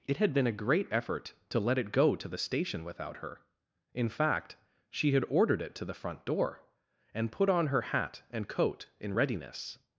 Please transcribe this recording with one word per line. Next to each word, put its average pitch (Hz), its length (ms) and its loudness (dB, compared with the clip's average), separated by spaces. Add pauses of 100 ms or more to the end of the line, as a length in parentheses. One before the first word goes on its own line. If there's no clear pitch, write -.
It 139 100 0
had 190 160 2
been 131 140 4
a 117 40 4
great 110 400 0
effort 95 420 -2 (160)
to 120 100 2
let 117 180 2
it 107 140 -2
go 131 240 6
to - 120 -10
the 87 100 -6
station 127 460 -4
without 80 340 -8
her. - 260 -12 (500)
In 120 160 0
fact 131 460 -2 (380)
she 147 200 2
had 135 160 4
ordered 143 320 4
it 80 120 -6
to - 120 -6
the 90 80 -6
front 85 320 -8
door, 160 400 -2 (480)
and 113 180 0
put 196 180 2
on 170 180 4
her 131 140 2
hat - 480 -2
and 110 200 -4
coat - 400 -2 (100)
in 101 160 -4
readiness. 107 640 -4 (220)